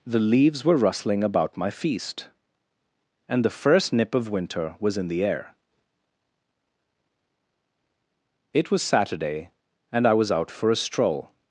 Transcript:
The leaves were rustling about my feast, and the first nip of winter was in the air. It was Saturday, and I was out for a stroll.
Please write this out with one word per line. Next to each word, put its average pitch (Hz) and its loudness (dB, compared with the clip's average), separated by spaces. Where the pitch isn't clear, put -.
The 117 0
leaves 127 4
were 160 4
rustling 104 0
about 95 0
my 90 -4
feast, - -6
and 120 -2
the 110 2
first 170 2
nip 113 0
of 120 -2
winter 90 -4
was 104 0
in 90 -4
the 85 -2
air. 90 -4
It 160 0
was 190 0
Saturday, 82 -2
and 120 2
I 110 6
was 110 2
out 82 -2
for 110 0
a 113 2
stroll. 90 -2